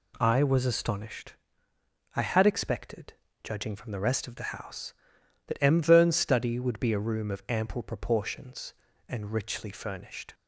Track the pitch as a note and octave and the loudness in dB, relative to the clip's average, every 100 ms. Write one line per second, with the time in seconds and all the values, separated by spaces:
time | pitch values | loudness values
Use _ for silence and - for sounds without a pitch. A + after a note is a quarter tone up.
0 | _ - A2+ A#2+ C#3+ C3+ B2+ - - G2 | _ -2 2 4 4 2 2 -2 -2 -4
1 | G#2+ - - - _ _ _ _ _ _ | -6 -12 -16 -20 _ _ _ _ _ _
2 | _ - G#2+ F#3 G3+ G3+ - B2+ - - | _ -6 2 4 4 4 -4 -4 -6 -14
3 | - _ _ _ - G#2 A2 G2+ A2+ G2 | -16 _ _ _ -8 -6 -4 -6 -6 -2
4 | G#2+ C3 - A#2 A2+ G2+ - - - _ | 0 0 -6 -10 -8 -8 -12 -12 -14 _
5 | _ _ _ _ - - C#3+ E3 D#3+ E3+ | _ _ _ _ -8 0 4 4 8 8
6 | E3+ D#3+ - B2 A#2+ A#2+ B2+ A2+ A#2+ G#2 | 8 2 2 2 2 0 -2 0 0 0
7 | A2 A2 G#2+ G2 - A2+ A2 B2 - G#2 | 0 -2 -2 -6 -4 -4 -2 -6 -6 -8
8 | - A2+ G2+ - B2+ - - _ _ _ | 0 0 0 -8 -12 -12 -14 _ _ _
9 | - A#2+ G#2 A2 G2+ - G#2+ - G#2+ F#2+ | -8 -6 -2 -4 -4 -8 -8 -8 -8 -8
10 | F#2 - - - | -10 -14 -14 -18